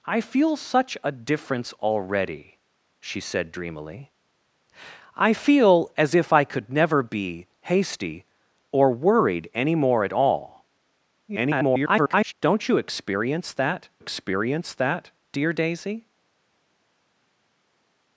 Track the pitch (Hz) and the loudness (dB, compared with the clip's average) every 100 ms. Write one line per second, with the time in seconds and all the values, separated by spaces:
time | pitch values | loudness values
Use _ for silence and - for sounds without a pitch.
0 | - 214 220 254 320 294 - 254 262 - | -4 -6 -2 0 2 0 0 0 0 -4
1 | - 131 113 151 - 127 117 - 107 110 | -6 -6 -4 -4 -2 -6 -6 -6 -2 -2
2 | 92 101 90 76 - _ _ _ _ _ | 0 -2 -2 -6 -14 _ _ _ _ _
3 | - 98 - 98 82 87 85 78 76 98 | -12 -10 -4 -4 -4 -8 -10 -10 -14 -16
4 | 139 _ _ _ _ _ _ - - - | -18 _ _ _ _ _ _ -20 -20 -20
5 | - - 208 220 - 285 214 175 - - | -20 0 2 2 4 6 8 6 4 0
6 | 151 170 - 156 143 131 110 143 165 151 | 2 2 4 4 4 -4 -4 0 2 2
7 | 117 107 95 85 - _ - 185 190 - | 0 -4 -4 -8 -14 _ -2 0 0 -6
8 | 90 82 _ _ _ _ _ 135 135 120 | -8 -8 _ _ _ _ _ 2 4 4
9 | 165 233 127 87 82 113 139 165 131 120 | 2 4 2 0 -4 -4 0 2 2 2
10 | 98 98 135 78 - - _ _ _ _ | 0 2 2 0 -6 -20 _ _ _ _
11 | _ _ - 202 131 147 139 131 147 - | _ _ -10 -4 -2 0 2 0 2 2
12 | 143 190 214 - 151 208 - 180 104 - | 2 0 -2 -2 0 0 0 -2 -2 -8
13 | - 98 117 156 - - 135 180 - _ | -4 -2 -2 -4 -6 -4 -4 -4 -12 _
14 | - - - 95 113 151 - - 131 170 | -12 -10 -4 -2 -2 -4 -6 -4 -2 -2
15 | - _ _ 139 156 160 160 170 190 220 | -8 _ _ -4 -2 -2 -4 -4 -8 -10
16 | _ _ _ _ _ _ _ _ _ _ | _ _ _ _ _ _ _ _ _ _
17 | _ _ _ _ _ _ _ _ _ _ | _ _ _ _ _ _ _ _ _ _
18 | _ | _